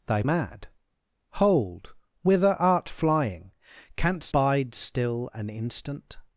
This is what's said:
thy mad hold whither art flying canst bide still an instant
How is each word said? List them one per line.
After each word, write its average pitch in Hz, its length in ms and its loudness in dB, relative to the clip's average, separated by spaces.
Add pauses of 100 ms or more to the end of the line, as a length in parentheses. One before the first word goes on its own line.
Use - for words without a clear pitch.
thy 107 180 0
mad 135 460 -2 (640)
hold 113 600 0 (280)
whither 190 360 4
art 180 300 2
flying 120 640 -2 (440)
canst 170 380 0
bide 139 420 2
still 120 600 -4
an 107 160 -6
instant 117 680 -8 (180)